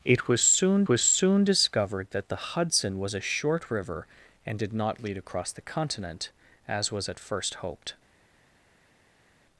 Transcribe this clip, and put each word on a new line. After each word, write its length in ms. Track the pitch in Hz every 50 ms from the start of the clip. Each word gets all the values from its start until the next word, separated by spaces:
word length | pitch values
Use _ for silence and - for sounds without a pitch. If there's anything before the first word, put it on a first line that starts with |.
| _
It 240 | - 123 - -
was 140 | - 123 120
soon 420 | - - - - 190 185 196 202 202
was 140 | - 123 117
soon 420 | - - - - 190 185 196 196
discovered 640 | 202 196 196 - - - - 113 104 95 104 95 95 -
that 180 | - 101 - _
the 80 | -
Hudson 640 | - - - - 165 175 170 - - - 101 95 95
was 160 | 98 98 101
a 60 | 95
short 500 | - - - - - 147 160 165 - -
river 360 | 120 104 92 90 82 78 - _ - - - - _ _ _
and 120 | - 110 104
did 160 | 113 98 110
not 280 | 110 107 107 - -
lead 140 | 113 104 98
across 360 | 95 - - - 92 90 -
the 80 | - -
continent 680 | _ - - 156 160 147 - - 98 85 80 95 - - _ _ _ _ _ _ _ -
as 240 | 110 104 104 -
was 160 | 110 101 98 -
at 100 | 90 -
first 360 | - - 107 95 - - -
hoped. 400 | - - 90 78 _ _ - - _ _ _ _ _ _ _ _ _ _ _ _ _ _ _ _ _ _ _ _ _ _ _ _ _ _ _ _ _ _ _ _